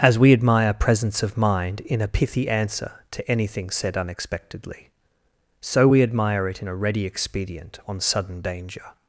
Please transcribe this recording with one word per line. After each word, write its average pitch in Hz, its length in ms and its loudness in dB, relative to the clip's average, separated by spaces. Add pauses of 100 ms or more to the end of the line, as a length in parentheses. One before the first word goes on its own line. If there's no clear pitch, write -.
As 123 160 6
we 131 160 8
admire 113 400 4
presence 107 480 0
of 104 160 -4
mind 101 440 0
in 117 200 -4
a 104 60 -2
pithy 127 440 -2
answer 110 440 -4 (180)
to - 180 -8
anything 107 400 -2
said - 280 -4
unexpectedly, - 920 -8 (680)
so 135 300 4
we 135 160 6
admire 107 440 0
it 92 140 -8
in 101 80 -8
a 90 60 -6
ready 104 320 -2
expedient 92 800 -8
on 98 140 -8
sudden 92 400 -4
danger. 90 420 -10 (260)